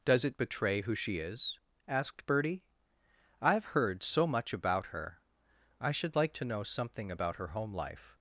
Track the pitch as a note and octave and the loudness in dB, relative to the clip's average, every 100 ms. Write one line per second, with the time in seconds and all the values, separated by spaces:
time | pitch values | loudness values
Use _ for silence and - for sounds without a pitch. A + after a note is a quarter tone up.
0 | - B2+ C#3+ - B2 - G#2 G2+ G2+ G#2+ | 6 4 4 -2 -4 0 0 2 0 -2
1 | - F2 D#2+ A2 - - _ _ - C3+ | -2 -2 -4 -4 -6 -8 _ _ -4 -4
2 | C#3 - - C#3+ D3+ F#3 _ _ _ _ | -4 -10 0 2 2 -4 _ _ _ _
3 | _ _ _ _ C#3+ G#3+ - D3+ A2 F#2+ | _ _ _ _ 2 2 2 2 2 0
4 | - - E3 A#2+ - G2+ F2+ F#2+ - E2+ | 0 2 4 2 -2 -2 2 0 -2 -8
5 | D#2+ - _ _ _ _ _ _ B2+ D3 | -8 -12 _ _ _ _ _ _ -2 -2
6 | E3+ D3+ D#3 - A#2+ G#2+ G2+ - A#2 - | 0 2 2 0 -4 -2 -2 -2 -2 -4
7 | G2+ F2 F2 - F2 G2 A2 F#2+ C#2+ - | -6 -2 -2 -2 -6 -4 -4 -4 -6 -8
8 | - - | -18 -20